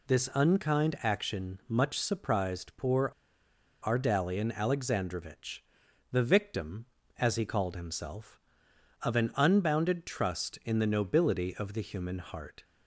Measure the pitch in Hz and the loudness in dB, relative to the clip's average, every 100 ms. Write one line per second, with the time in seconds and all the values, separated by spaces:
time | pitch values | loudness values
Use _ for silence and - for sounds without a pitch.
0 | - 127 - 139 151 196 151 147 156 - | 2 0 2 2 4 4 2 2 0 0
1 | 113 101 - 101 92 95 - 117 139 - | -2 -2 -2 -4 -6 -10 -2 0 0 -2
2 | - 196 - 107 95 92 - - 127 131 | -4 -4 0 0 0 -4 -8 -6 0 2
3 | 135 _ _ _ _ _ _ _ - 120 | 0 _ _ _ _ _ _ _ -2 0
4 | 127 101 90 92 110 110 110 139 127 104 | 2 2 2 0 -2 0 0 0 0 0
5 | 92 90 85 - - - _ _ _ _ | 0 -4 -8 -14 -14 -14 _ _ _ _
6 | _ 127 120 196 - 101 78 104 120 _ | _ 0 4 4 2 -6 -6 -10 -12 _
7 | _ - 123 113 107 107 90 87 85 - | _ -2 0 0 -2 0 -2 -4 -8 -8
8 | 73 98 - - _ _ _ _ _ _ | -8 -10 -14 -20 _ _ _ _ _ _
9 | - 117 113 - 151 202 170 151 165 175 | 0 2 0 4 4 6 4 2 0 -2
10 | - - 98 85 - - - 113 107 104 | -6 -2 -2 -2 -8 -8 -2 2 2 2
11 | 95 151 165 90 90 - 104 104 - 98 | 2 2 2 0 -2 -4 -6 -6 -6 -6
12 | 90 92 - 80 73 - _ _ | -6 -6 -8 -10 -12 -16 _ _